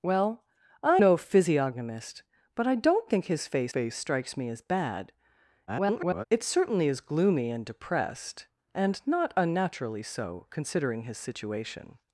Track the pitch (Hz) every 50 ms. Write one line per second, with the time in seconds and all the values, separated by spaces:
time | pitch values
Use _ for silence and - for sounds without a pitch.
0 | - 180 185 190 196 214 226 240 _ _ _ _ _ _ _ _ - 294 349 381
1 | 202 190 175 165 - - - 196 175 170 160 143 135 135 120 123 120 117 113 113
2 | - - - - _ _ _ _ _ _ _ - 233 254 262 233 - 311 359 440
3 | 453 - - 196 - - 170 151 - - - 139 123 123 - 135 120 113 113 -
4 | - - 143 131 127 - - 139 127 120 117 117 _ _ 180 190 170 123 101 90
5 | 95 - _ _ _ _ _ _ _ _ _ _ _ - 104 139 196 202 220 -
6 | 170 180 180 175 - _ 220 226 - - - 349 370 - 233 185 160 143 135 127
7 | _ - 147 156 180 202 180 139 120 117 117 117 110 - 113 _ - - 180 151
8 | 95 - - - - - - - - _ _ _ _ _ _ - 196 196 196 -
9 | _ 277 339 349 339 - - 190 180 170 165 185 190 170 - - 131 113 110 104
10 | 110 - - - 110 87 87 90 - _ - 160 147 - - 175 147 127 113 113
11 | 113 123 107 - - - 120 - - 104 104 107 113 - - - - - - _
12 | _ _